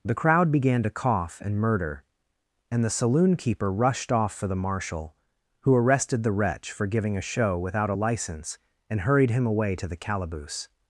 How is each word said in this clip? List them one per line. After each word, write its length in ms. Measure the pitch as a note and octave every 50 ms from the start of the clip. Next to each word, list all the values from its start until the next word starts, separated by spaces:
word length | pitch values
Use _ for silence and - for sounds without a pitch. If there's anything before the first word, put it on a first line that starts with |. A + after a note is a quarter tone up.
| _
The 120 | G2
crowd 380 | A2+ - - D#3+ D#3+ E3+ F3+ D#3+
began 320 | D3 D3 B2+ C3 B2+ A#2+ G#2+
to 60 | G#2+
cough 500 | - - - C3 A2+ F#2+ E2+ E2+ - -
and 160 | - G2+ G#2
murder, 480 | G#2 G#2+ A2+ A2+ F#2+ F2 D2+ D2+ D2 _ _ _ _ _ _ _ _ _ _ _ _ _ _
and 140 | A#2+ A#2+ A#2
the 60 | A2
saloon 440 | - - B2+ A#2 B2 D#3 F3+ F#3 F3+
keeper 380 | - - B2+ G2+ _ G#2 G2
rushed 400 | F#2+ G2+ A#2+ C3 B2+ - - -
off 200 | B2+ A2+ A2 G2
for 140 | - - -
the 80 | F#2+ F#2+
marshal, 600 | F#2 F#2 F#2+ F#2+ F#2+ - - F2 D#2+ D#2 D#2 _ _ _ _ _ _ _ _ _ _
who 140 | _ C#3 C3
arrested 480 | B2 A#2 B2+ C3+ C3+ - - C#3 A#2
the 80 | A2+ A#2
wretch 400 | G2 G2+ G#2+ F#2 C#2+ - - -
for 160 | - - G#2+
giving 300 | G2 G#2+ A2+ G2+ G#2+ G2+
a 40 | F#2+
show 380 | - - - C3 A#2 G2+ F2+ F2
without 320 | F2+ F#2 F2 G#2+ G#2+ G2+
a 40 |
license 680 | G2+ F#2+ G#2+ A2+ A#2+ G#2+ - - E2 D#2 D#2 - - _ _ _ _ _ _ _
and 100 | A2 G#2+
hurried 300 | F2 B2 C#3+ C#3 C3+ B2
him 160 | A2 C3 B2+
away 280 | A2+ G#2+ G#2+ A2 G2+ F#2+
to 120 | F2 - E2
the 80 | E2+
calaboose. 720 | - - - G#2 F#2+ F#2 E2 E2 D2+ D2 C#2+ - - - _ _ _ _